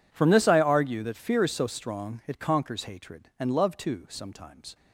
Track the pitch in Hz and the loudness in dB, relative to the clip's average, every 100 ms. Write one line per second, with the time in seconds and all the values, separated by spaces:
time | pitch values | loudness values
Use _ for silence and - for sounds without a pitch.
0 | _ - 160 214 208 165 151 147 143 113 | _ 2 6 6 6 4 6 2 0 -4
1 | 113 110 - 240 170 - 123 - 120 104 | -6 -8 -2 0 0 -2 -4 -4 -8 -8
2 | 104 117 - 135 - 156 131 113 - 92 | -8 -10 -12 -10 -2 -2 -2 -10 -10 -16
3 | - 78 _ _ 127 135 190 - 170 101 | -18 -20 _ _ -4 0 -2 -2 -6 -8
4 | 78 - 101 - 80 67 - - _ | -10 -14 -14 -16 -20 -20 -20 -20 _